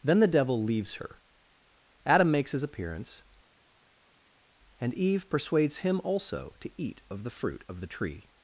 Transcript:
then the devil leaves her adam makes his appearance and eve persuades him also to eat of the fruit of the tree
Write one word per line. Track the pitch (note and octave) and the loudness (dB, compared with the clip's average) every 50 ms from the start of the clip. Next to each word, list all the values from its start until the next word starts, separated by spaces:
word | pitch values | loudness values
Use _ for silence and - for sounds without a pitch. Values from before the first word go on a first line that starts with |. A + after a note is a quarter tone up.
| - | 2
then | C3+ E3+ G#3+ | 4 6 6
the | A3 | 6
devil | F#3 E3 D3 C3+ B2+ B2+ A2+ G#2+ | 6 6 4 4 4 2 0 2
leaves | A2 A#2 A2 G#2 - - | 2 0 0 0 -2 -6
her | - - - - - _ _ _ _ _ _ _ _ _ _ _ _ _ _ _ _ _ | -6 -10 -12 -12 -16 _ _ _ _ _ _ _ _ _ _ _ _ _ _ _ _ _
adam | C#3 D3+ F#3 F3+ E3 | 4 6 6 6 6
makes | D3+ C#3+ C#3 - | 4 2 0 -2
his | - C3 C#3+ | -4 -4 -4
appearance | D3 - - F2+ E2 E2 F2 A2 - - - - _ _ _ _ _ _ _ _ _ _ _ _ _ _ _ _ _ _ _ _ _ _ _ _ _ _ _ - _ _ _ | -6 -6 -8 -6 -6 -6 -8 -8 -10 -14 -16 -20 _ _ _ _ _ _ _ _ _ _ _ _ _ _ _ _ _ _ _ _ _ _ _ _ _ _ _ -20 _ _ _
and | A#2+ B2 - | -4 -4 -2
eve | - F#3 F#3+ G3 G3 - _ | 0 2 2 2 0 -2 _
persuades | - D3 - - E3 D#3 D3+ D3 - - | -2 -2 -2 2 2 2 2 2 0 -2
him | - F#3 F#3 F#3 - | 0 0 0 0 0
also | E3+ F#3+ G3 - - - C#2 C2 - - - | -2 -2 -2 -2 -2 -4 -6 -8 -10 -16 -14
to | - - - - | -14 -14 -8 -6
eat | E3 A2+ - - - _ | -8 -8 -8 -10 -14 _
of | G2 G2+ G#2 | -12 -8 -8
the | A#2+ | -10
fruit | - - - G2+ C#2 - - - | -8 -4 -4 -4 -4 -6 -12 -14
of | F#2 F2+ | -10 -10
the | F#2 | -10
tree | E2+ - - G#2 E2 C#2 - - - _ _ | -12 -6 -6 -6 -6 -6 -10 -16 -20 _ _